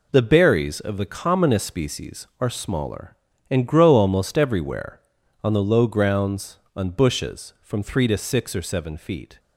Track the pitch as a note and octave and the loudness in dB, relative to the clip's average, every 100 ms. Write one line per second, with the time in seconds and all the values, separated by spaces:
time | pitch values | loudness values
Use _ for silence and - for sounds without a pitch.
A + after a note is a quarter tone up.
0 | _ C#3 A2+ D#3 F3+ F2+ D2 D2+ - G2 | _ 2 6 6 6 4 -2 -6 -8 -8
1 | G2+ - E3 F#3 E3 G#2 - F2+ D2 - | -8 -6 -2 2 2 2 -2 -6 -6 -8
2 | - - - _ B2 - - E2 C2+ G1+ | -14 -16 -20 _ -6 -6 -6 -6 -6 -10
3 | - _ _ _ _ C3 A#2+ D3+ E3 B2+ | -16 _ _ _ _ -2 2 4 6 6
4 | G2 F#2+ F#2+ D3 C#3+ G2+ C#2 A1 G1+ - | 6 2 0 -2 0 -2 -4 -8 -10 -16
5 | _ _ _ _ G#2+ G#2+ G2 A2+ A#2+ G#2 | _ _ _ _ -2 0 2 2 2 2
6 | G2+ G2 G2 G2 - - _ - F#2 F2+ | 2 2 -2 -4 -10 -20 _ -8 -6 2
7 | C3 - B1 - - _ _ G#2+ G2+ C3+ | 2 2 -8 -10 -20 _ _ -8 -4 -2
8 | B2 G2+ - B2 - F#2+ - F2+ D#2 D#2 | 0 0 -2 -4 -4 -10 -6 -8 -8 -12
9 | - E2 - - _ | -10 -10 -12 -20 _